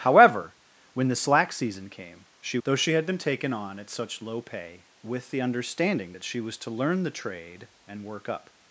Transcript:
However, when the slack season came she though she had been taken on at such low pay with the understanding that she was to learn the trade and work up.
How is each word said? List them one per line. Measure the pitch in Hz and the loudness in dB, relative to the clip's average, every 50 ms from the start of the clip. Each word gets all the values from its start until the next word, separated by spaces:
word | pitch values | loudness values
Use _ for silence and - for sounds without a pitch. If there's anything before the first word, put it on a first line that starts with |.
However, | - 131 139 196 240 190 117 101 82 82 - _ _ _ _ _ _ _ _ | 4 8 12 12 12 12 10 2 -8 -8 -16 _ _ _ _ _ _ _ _
when | 127 131 131 | 0 2 2
the | 123 | 2
slack | - - 143 143 151 170 165 - | 0 2 4 4 4 4 2 -2
season | - 131 113 95 98 95 | -6 -4 -4 -4 -8 -12
came | 98 - - 92 87 87 87 90 _ _ _ | -14 -14 -16 -16 -16 -18 -20 -20 _ _ _
she | - - - 123 - | -10 -4 -4 -2 0
though | 135 135 | 0 0
she | 135 - 165 160 | 2 2 2 2
had | 160 160 | 0 0
been | 175 185 175 | 0 -6 -4
taken | - 151 139 - - 139 127 | -2 -2 -2 -2 -2 -4 -4
on | 107 104 98 98 | -4 -6 -10 -10
at | 101 104 | -12 -14
such | - - - 117 107 - - | -12 -8 -8 -8 -8 -8 -10
low | 110 110 113 113 | -8 -8 -8 -8
pay | 117 - - 98 85 85 87 92 _ _ _ _ - | -8 -8 -12 -12 -12 -12 -16 -20 _ _ _ _ -8
with | 113 123 123 123 - | -6 -6 -6 -6 -4
the | - 135 | -4 -2
understanding | 127 127 120 123 120 - - - 165 202 196 123 95 87 90 | 0 0 -2 -2 -6 -6 -2 0 0 0 0 -2 -4 -8 -12
that | 92 - | -12 -12
she | - - 120 | -8 -6 -6
was | 110 110 107 | -6 -6 -10
to | - - 123 | -10 -10 -8
learn | 113 110 131 151 180 185 185 | -6 -2 -2 0 0 0 -2
the | 151 | -4
trade | - - - 110 95 85 82 85 87 92 110 - _ _ _ | -6 -8 -10 -8 -10 -10 -12 -16 -18 -18 -20 -20 _ _ _
and | - 101 104 | -14 -12 -12
work | 101 104 107 101 - - | -10 -10 -12 -10 -8 -8
up. | 104 73 - - _ _ _ _ | -8 -8 -10 -18 _ _ _ _